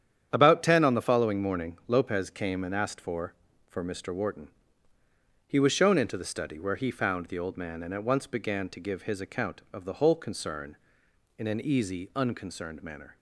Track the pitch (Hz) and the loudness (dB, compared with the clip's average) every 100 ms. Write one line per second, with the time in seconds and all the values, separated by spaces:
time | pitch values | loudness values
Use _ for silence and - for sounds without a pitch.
0 | _ _ _ 120 147 165 - 165 147 120 | _ _ _ 8 8 8 6 6 6 4
1 | - 120 113 101 98 90 85 85 - 120 | 4 4 4 2 0 -2 -4 -10 0 2
2 | 127 104 92 - 101 92 92 98 104 - | 2 -2 -4 -6 -4 -4 -4 -4 -4 -6
3 | - 85 87 _ _ _ _ - 87 87 | -8 -6 -8 _ _ _ _ -8 -6 -8
4 | - 90 104 78 73 _ _ _ _ _ | -8 -4 -4 -6 -18 _ _ _ _ _
5 | _ _ _ _ _ 143 139 - 190 180 | _ _ _ _ _ 2 4 4 4 4
6 | 110 98 87 - 78 78 95 98 131 - | 2 -4 -8 -6 -8 -6 -6 -2 -4 -2
7 | 104 90 85 90 90 85 87 82 85 101 | -2 -2 -6 -6 -6 -6 -10 -8 -6 -4
8 | 110 135 - 120 104 98 95 - 90 92 | 0 0 -2 -6 -4 -4 -6 -8 -8 -6
9 | - 98 95 - 95 - _ 104 92 92 | -6 -6 -6 -6 -6 -8 _ -12 -10 2
10 | 156 160 - 95 90 76 71 73 _ _ | 2 2 -4 -8 -8 -8 -10 -16 _ _
11 | _ _ _ - 110 107 - 131 98 92 | _ _ _ -8 -4 -4 -2 -2 -2 -6
12 | 92 135 123 107 92 - 82 78 85 73 | -8 -4 -2 -4 -10 -10 -10 -10 -14 -14
13 | 73 _ | -18 _